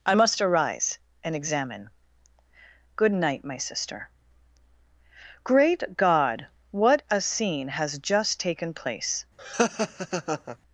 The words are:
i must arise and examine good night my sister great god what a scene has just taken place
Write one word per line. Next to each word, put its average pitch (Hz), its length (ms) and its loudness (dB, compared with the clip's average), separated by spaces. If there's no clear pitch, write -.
i 190 100 4
must 214 280 4
arise 165 580 0
and 160 120 -4
examine 139 560 -6
good 214 180 4
night 165 300 0
my 135 140 -10
sister - 520 -8
great 277 540 4
god 139 500 2
what 240 400 4
a 202 100 2
scene 151 480 -4
has 147 300 -4
just 202 400 -2
taken 170 340 -4
place - 520 -6